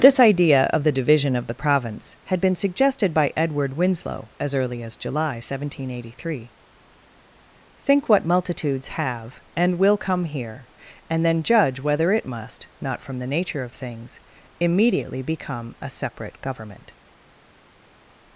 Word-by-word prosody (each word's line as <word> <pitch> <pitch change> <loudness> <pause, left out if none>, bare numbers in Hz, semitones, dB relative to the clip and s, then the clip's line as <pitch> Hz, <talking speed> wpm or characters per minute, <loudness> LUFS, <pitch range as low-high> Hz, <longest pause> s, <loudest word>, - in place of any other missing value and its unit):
This 270 +1 +11
idea 175 - +6
of 155 - +2
the 155 - +4
division 140 0 +3
of 120 - -2
the 115 - -5
province 140 -6 0
had 185 -2 -1
been 185 -1 +3
suggested 200 - +3
by 150 -3 +3
Edward 145 -4 -1
Winslow 175 -10 0
as 140 -1 -1
early 125 -2 -2
as 115 -1 -7
July 150 -4 -3
seventeen 135 +1 -2
eighty 120 -1 -10
three: 140 -9 -7 1.3
'Think 280 +1 +2
what 210 -3 +5
multitudes 165 -6 -1
have 125 -6 -5 0.2
and 175 0 +2
will 200 +2 +5
come 185 -2 -1
here, 130 -6 -7 0.4
and 165 0 +1
then 165 -1 +2
judge 155 - +3
whether 150 +6 +1
it 220 - +1
must 115 -4 -7
not - - -5
from 130 -2 -8
the 125 - -6
nature 145 -2 -2
of 120 - -12
things 120 -2 -9 0.4
immediately 175 - +2
become 120 -5 -6
a - - -5
separate - - -3
government.' 110 -7 -9
150 Hz, 150 wpm, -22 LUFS, 130-175 Hz, 1.3 s, This